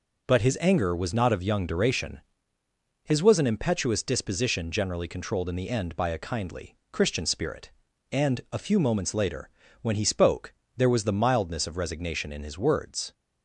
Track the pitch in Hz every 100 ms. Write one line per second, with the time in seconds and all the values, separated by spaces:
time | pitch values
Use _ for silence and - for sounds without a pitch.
0 | _ _ - 123 120 131 175 185 92 87
1 | 90 110 120 104 92 104 90 85 113 -
2 | 71 69 _ _ _ _ _ _ _ _
3 | - 151 196 190 135 110 170 180 127 104
4 | - 123 - 87 123 - 82 107 95 87
5 | 87 90 - 98 90 90 92 120 87 82
6 | 90 80 - 120 90 - - _ _ -
7 | 196 - 82 - 80 - - _ _ _
8 | _ 135 143 120 - 107 - 202 131 107
9 | 90 107 98 67 - _ _ _ 117 104
10 | 101 - 160 76 - _ _ - 127 120
11 | 104 98 117 123 90 82 - 82 82 80
12 | 85 78 76 73 73 78 131 113 - -
13 | - _ _ _